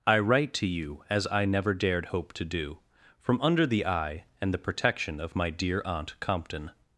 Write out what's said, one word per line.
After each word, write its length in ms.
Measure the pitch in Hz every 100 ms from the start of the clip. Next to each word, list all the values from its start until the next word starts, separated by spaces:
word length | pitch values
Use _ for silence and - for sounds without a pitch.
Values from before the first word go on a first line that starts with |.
| -
I 100 | 107
write 340 | 104 131 151
to 120 | - 98
you, 360 | 85 76 71 -
as 180 | 104 98
I 160 | 101
never 280 | 101 98 101
dared 340 | 92 98 87
hope 280 | - 92 82
to 120 | -
do, 340 | 82 85 71 - _ _ - _
from 220 | - 123
under 260 | 147 170 156
the 180 | 110
eye 400 | 92 87 76 80 - _
and 120 | 98
the 40 | 92
protection 640 | - - 123 - - 76
of 160 | 85
my 140 | 92 85
dear 320 | 82 90 92
aunt 320 | 95 82 76 -
Compton. 520 | - 92 - 78 76 _ _